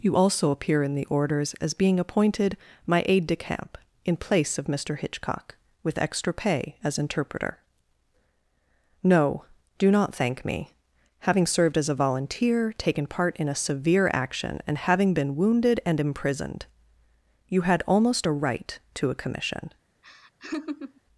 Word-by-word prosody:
You 195 -5 +2
also 185 -4 +4
appear 150 +1 +1
in 140 0 -2
the 140 - -2
orders 145 0 0
as 155 - -1
being 190 +1 +3
appointed 205 +1 +1 0.3
my 175 0 +3
aide 190 -2 +4
de 170 - 0
camp, 175 +1 -8 0.3
in 175 - +2
place 160 -2 +1
of 140 - -6
Mister 150 +1 -3
Hitchcock, 145 - -7 0.3
with - - -3
extra - - -1
pay - - -2
as 145 - -1
interpreter. 145 -1 -4 1.4
"No, 175 -6 +4 0.3
do 195 - +6
not 200 -1 +4
thank 125 -1 -3
me. - - -6 0.5
Having 180 -1 +3
served 170 -3 +3
as 155 0 0
a 150 - +1
volunteer, 220 - 0
taken 155 -8 -2
part 175 +1 -1
in 155 -2 -2
a 140 - -4
severe 165 +8 +2
action, 130 0 -3
and 150 - -1
having 185 +3 +3
been 140 -3 -1
wounded 235 - +3
and 165 -3 0
imprisoned, 140 -2 -3 0.8
you 185 0 +1
had 180 -1 +3
almost 220 +2 +4
a 160 - +2
right 150 +1 -3 0.2
to - - -1
a - - -3
commission. - - -6
170 Hz, 150 wpm, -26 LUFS, 145-190 Hz, 1.4 s, do